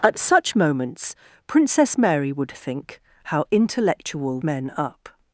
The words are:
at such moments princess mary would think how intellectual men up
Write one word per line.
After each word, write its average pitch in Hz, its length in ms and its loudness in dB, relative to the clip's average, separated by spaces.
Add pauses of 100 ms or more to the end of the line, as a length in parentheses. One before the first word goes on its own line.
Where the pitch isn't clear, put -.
at - 140 2
such - 380 0
moments 139 600 0 (300)
princess 294 500 2
mary 151 360 2
would 139 200 -4
think - 480 -10 (260)
how 156 260 0
intellectual 175 920 0
men 135 340 -4
up 139 320 -6 (240)